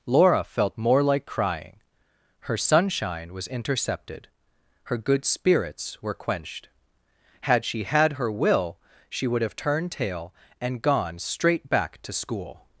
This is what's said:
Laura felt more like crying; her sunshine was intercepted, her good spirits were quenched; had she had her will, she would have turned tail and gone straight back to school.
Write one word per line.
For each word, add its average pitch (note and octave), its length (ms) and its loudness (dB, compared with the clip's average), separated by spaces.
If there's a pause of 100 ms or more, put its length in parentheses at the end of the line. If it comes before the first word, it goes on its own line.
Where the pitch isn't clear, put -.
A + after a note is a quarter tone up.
Laura C#3 360 6
felt - 340 0
more B2 260 4
like C#3+ 220 2
crying; F2 540 -4 (640)
her A#2 160 -2
sunshine F#2 760 0
was F#2 140 -8
intercepted, A#2+ 800 -4 (560)
her A#2+ 140 -4
good C#3 280 0
spirits - 760 0
were G#2 120 -4
quenched; - 560 -6 (720)
had A#2+ 220 2
she A2 200 -4
had D3+ 300 2
her B2 180 -2
will, G#2+ 460 0 (320)
she - 180 -4
would A#2+ 140 0
have A2 140 -2
turned D#3 360 -2
tail F2 420 -6 (260)
and B2 220 -4
gone F#2+ 380 0
straight - 500 0
back F#2 320 0
to - 100 -10
school. E2+ 540 -6 (160)